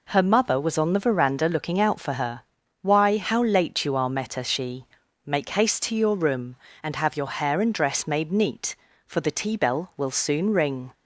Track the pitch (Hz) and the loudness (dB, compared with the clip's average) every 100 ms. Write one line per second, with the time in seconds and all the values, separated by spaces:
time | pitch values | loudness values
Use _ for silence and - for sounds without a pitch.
0 | - 202 185 214 254 131 156 156 156 190 | 2 2 6 4 4 0 0 0 2 2
1 | 240 196 135 135 160 175 - 180 214 - | 2 2 2 2 0 0 -2 0 0 0
2 | - 127 120 120 _ _ _ _ 190 202 | -4 -4 -4 -6 _ _ _ _ 2 4
3 | 202 208 180 226 240 196 170 - 147 135 | 4 2 0 0 2 2 2 -2 -2 0
4 | 127 135 127 - 123 - 127 127 - _ | 0 -2 -6 -8 -4 -4 -4 -8 -14 _
5 | _ _ - 143 131 - 220 - - 220 | _ _ -4 -4 -2 0 0 0 -4 0
6 | 214 202 160 127 123 127 - - 156 143 | 0 2 0 0 -6 -12 -20 -10 -8 -2
7 | 156 147 139 - 143 156 226 208 143 - | -2 -2 -6 -2 -2 0 0 0 0 0
8 | - 151 156 202 190 - - - _ _ | -2 -2 0 0 0 -2 -10 -10 _ _
9 | _ 165 147 - 208 220 123 135 185 - | _ -2 -2 -2 -4 0 0 0 -6 -6
10 | 135 - - 147 202 196 147 131 127 _ | -4 -2 -2 0 2 2 0 -2 -10 _